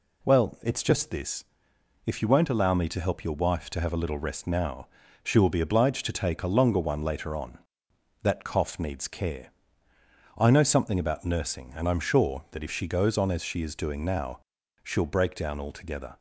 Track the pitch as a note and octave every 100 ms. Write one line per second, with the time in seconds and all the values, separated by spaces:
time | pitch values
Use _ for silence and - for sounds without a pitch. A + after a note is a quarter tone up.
0 | _ _ - C3 G2 - - - - D3
1 | - D2+ C2+ - - _ _ _ _ _
2 | - - G#2+ C#3 E3 A#2 F#2+ F#2 E2 F#2+
3 | F2+ E2+ E2 D2+ F2 E2+ - F2 E2 E2
4 | E2 D2 D2 - - F2 D#2+ C2 - _
5 | - _ - A#2 F#2 E2 D#2+ A2 C3 C3+
6 | - - F#2 E2 F2+ G#2+ B2+ G2 D#2+ D2
7 | D#2 D#2 D#2+ D2+ B1 B1 _ _ _ _
8 | _ _ G#2 F#2 - G2 F2 - D#2 C#2
9 | - - F#2 C2+ B1 _ _ _ _ _
10 | _ _ _ - A#2 C#3 D3 C#3+ - F#2
11 | D#2+ D2+ F2 E2+ D2+ - B1 D#2 E2+ F2
12 | - C#3 D#2+ C2 - - D#2+ - F2 F2+
13 | G#2 G#2+ F#2+ E2+ - F2+ D#2+ - D#2 D2
14 | E2 F2+ C2 B1+ _ _ _ _ - -
15 | D#2+ F#2+ F#2 - D#2 D2 C#2+ - D#2+ C#2+
16 | C2 -